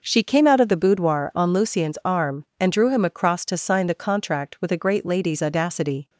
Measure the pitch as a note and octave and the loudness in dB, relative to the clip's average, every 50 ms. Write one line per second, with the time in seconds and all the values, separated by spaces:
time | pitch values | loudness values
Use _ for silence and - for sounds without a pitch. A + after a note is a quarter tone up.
0 | _ - - A3+ A3 - - C#4+ D4+ D4 C4+ B3+ B3 G#3 G3 D#3+ F3+ F#3+ G3+ F#3+ | _ 2 0 0 2 4 2 4 6 6 6 6 4 2 2 2 4 2 2 4
1 | E3+ D#3+ D3+ D3 C#3+ - _ E3+ F3 F3 F3+ F#3+ A3 A3 - F#3+ D#3+ D#3 D3+ - | 2 0 0 0 -4 -4 _ 0 0 2 2 0 0 -2 -2 -2 -2 -2 -4 -6
2 | _ F3+ F#3 F3 D#3+ C#3+ C3+ C#3+ D3 _ _ _ F#3+ F#3 - G#3 A3+ B3+ C4+ A#3+ | _ -4 -2 -2 -2 -2 -4 -8 -12 _ _ _ -2 0 2 2 2 2 2 0
3 | F#3+ E3+ _ - - F3 F3 F3 - - F#3 E3 - - F#3+ F#3+ F#3 F3 E3+ _ | 0 -2 _ -2 0 0 0 -2 -4 -6 -6 -6 -2 -2 0 0 0 -2 -4 _
4 | - G#3+ G3+ G#3 - - D#3+ C#3+ C#3+ - - _ - E3+ F#3 E3 - F#3+ G3+ G#3 | -2 -2 -2 -2 -2 -4 -4 -4 -4 -8 -8 _ -4 -4 -4 -2 0 -2 -2 0
5 | - F3 F3+ F#3 F3+ E3+ D#3 D3+ D#3+ D3+ D#3 E3 E3 F3 - - D#3 C#3+ C#3 C#3 | -2 -2 -2 -2 0 -2 -2 -2 -2 -2 0 -2 -2 -2 -4 -4 -4 -4 -4 -6
6 | D3 _ _ | -8 _ _